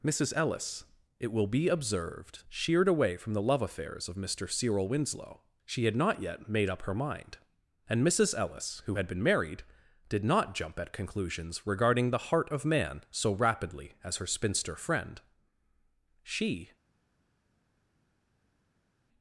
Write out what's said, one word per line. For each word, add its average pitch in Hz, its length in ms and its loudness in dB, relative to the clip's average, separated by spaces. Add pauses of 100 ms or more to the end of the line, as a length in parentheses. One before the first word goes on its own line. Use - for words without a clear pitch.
Missus 156 300 2
Ellis, - 520 -2 (340)
it 117 120 -2
will 110 140 4
be 131 220 2
observed, 101 840 -2
sheered 175 380 4
away 131 300 4
from 110 160 -4
the 104 80 2
love 127 200 4
affairs - 480 -6
of 90 80 -8
Mister 95 300 -4
Cyril 101 400 0
Winslow. - 540 -4 (220)
She - 220 -2
had 107 100 2
not 160 240 2
yet 92 300 -8
made 104 220 2
up 92 120 -6
her 98 120 -2
mind. 123 420 -6 (500)
And 113 160 2
Missus 175 300 4
Ellis, - 520 -4
who 98 100 -2
had 95 120 0
been 90 160 -4
married, 110 420 0 (440)
did 104 160 0
not 127 300 2
jump 80 260 -6
at 85 140 -6
conclusions 85 720 -6
regarding 120 460 4
the - 200 -2
heart 165 180 2
of 143 140 -4
man 107 460 0
so - 240 0
rapidly 92 680 0
as 90 140 -6
her 90 100 -6
spinster - 500 -2
friend. - 440 -4 (1040)
She 135 460 -4 (2500)